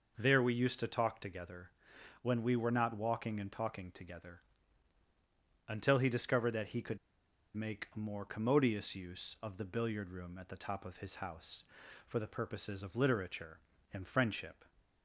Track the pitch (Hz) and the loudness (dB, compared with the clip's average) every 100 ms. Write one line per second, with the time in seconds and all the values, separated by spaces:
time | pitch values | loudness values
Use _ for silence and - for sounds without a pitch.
0 | _ - 117 135 123 120 123 - 113 - | _ 2 6 8 6 4 2 2 -2 2
1 | 113 - 101 90 87 90 90 _ - - | 2 0 -8 -8 -10 -12 -16 _ -20 -20
2 | - - 120 120 117 120 117 120 117 107 | -20 -4 0 2 4 2 4 4 2 2
3 | 110 113 117 107 98 - 110 - 90 - | -2 0 -2 -4 -4 -4 -4 -4 -12 -12
4 | 87 87 87 87 _ _ _ _ _ _ | -12 -12 -14 -20 _ _ _ _ _ _
5 | _ _ _ _ _ _ - 110 139 135 | _ _ _ _ _ _ -8 0 4 6
6 | 131 117 - 127 117 110 104 120 117 104 | 6 2 2 4 4 0 -2 -4 -4 -8
7 | _ _ _ _ _ 107 110 104 - 110 | _ _ _ _ _ -6 -4 -6 -8 -6
8 | 107 104 101 - 113 143 131 107 - 98 | -4 -4 -6 -2 4 6 6 2 -4 -8
9 | 90 90 - - 110 92 98 117 117 107 | -8 -8 -8 -6 -10 -6 -4 -2 -2 -2
10 | 95 92 87 90 92 92 - 98 95 - | -6 -8 -10 -10 -12 -8 -6 -6 -6 -10
11 | 101 - 95 82 - - - - - - | -10 -6 -8 -6 -8 -10 -12 -20 -18 -20
12 | - 117 107 - 113 101 - 98 98 117 | -4 -4 -2 -4 -4 -4 -6 -6 -4 2
13 | 135 113 90 - 82 80 _ _ _ 98 | 4 4 0 -8 -10 -16 _ _ _ -8
14 | 92 131 117 - 80 - - _ _ _ | 0 2 2 0 -8 -16 -20 _ _ _